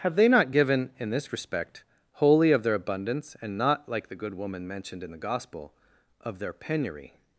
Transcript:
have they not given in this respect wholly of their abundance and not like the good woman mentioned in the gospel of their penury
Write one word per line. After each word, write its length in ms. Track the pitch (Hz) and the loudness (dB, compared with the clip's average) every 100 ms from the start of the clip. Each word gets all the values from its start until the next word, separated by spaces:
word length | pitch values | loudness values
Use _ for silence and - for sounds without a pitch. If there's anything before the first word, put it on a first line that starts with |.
have 140 | 180 | 0
they 120 | 160 226 | 4 6
not 240 | 247 135 | 6 4
given 420 | 139 135 131 127 _ | 2 4 2 -2 _
in 120 | 113 | -4
this 200 | 123 - | -4 -6
respect 540 | 113 - 87 82 - _ _ _ | -10 -6 -6 -6 -12 _ _ _
wholly 400 | - 147 156 160 | 2 6 6 6
of 120 | 135 | 4
their 100 | 113 | 2
abundance 640 | 104 92 95 101 139 - - | 0 -2 -4 -4 -6 -8 -12
and 160 | 110 101 | -8 -2
not 320 | 127 143 - | 0 -2 -4
like 180 | 113 - | -8 -8
the 80 | 92 | -10
good 180 | 107 | -10
woman 320 | 92 101 95 90 | -8 -8 -8 -10
mentioned 380 | 98 - 90 | -10 -12 -12
in 80 | 87 | -12
the 60 | 80 | -10
gospel 560 | 101 120 - 82 73 _ _ _ _ _ | -6 -6 -8 -14 -16 _ _ _ _ _
of 160 | 113 92 | -12 -8
their 160 | 98 | -10
penury 680 | - - 156 117 73 67 _ _ | -10 -6 -4 -4 -8 -18 _ _